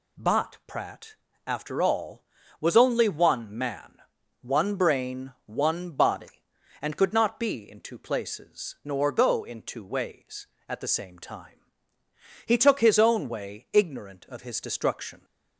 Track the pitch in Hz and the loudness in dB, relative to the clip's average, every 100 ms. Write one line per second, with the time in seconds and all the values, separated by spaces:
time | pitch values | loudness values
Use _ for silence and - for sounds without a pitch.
0 | _ - 120 208 - - - 117 92 110 | _ -4 0 0 0 -12 -10 -8 -8 -12
1 | - - _ _ - 123 - 135 180 98 | -20 -20 _ _ -4 -4 -4 0 0 0
2 | 80 113 _ _ _ _ 165 220 254 233 | -6 -14 _ _ _ _ 4 6 6 4
3 | 226 151 170 123 107 107 127 101 - _ | 2 4 4 4 -4 -6 -4 -6 -14 _
4 | _ _ _ _ 120 139 196 196 175 135 | _ _ _ _ 0 2 2 2 2 2
5 | 127 127 131 - - 117 151 170 180 139 | -2 -8 -10 -16 -10 -2 0 0 -8 2
6 | 131 95 90 _ _ _ _ - 151 151 | 2 2 -10 _ _ _ _ -8 -8 0
7 | 190 220 214 - 233 131 101 104 - 120 | 0 2 0 -2 -4 -4 -10 -18 -16 -16
8 | - 139 101 - - - - - 143 139 | -4 -4 -4 -12 -14 -14 -14 -12 -6 0
9 | 143 131 247 123 104 113 - 113 98 127 | 0 4 2 2 -2 -12 -10 -12 -6 -4
10 | 110 - _ - - _ - 127 123 - | -4 -8 _ -18 -18 _ -12 -8 -4 -6
11 | 95 87 - 101 85 _ _ _ _ _ | -6 -14 -14 -14 -14 _ _ _ _ _
12 | _ _ - - - 233 285 277 220 208 | _ _ -20 -20 -2 4 4 6 4 6
13 | 220 226 131 110 101 104 _ 214 180 131 | 4 2 -4 -6 -8 -12 _ 2 2 -8
14 | 98 95 - 123 123 113 120 - 139 - | -12 -18 -14 -12 -10 -8 -8 -2 -2 -2
15 | - - _ _ _ | -12 -14 _ _ _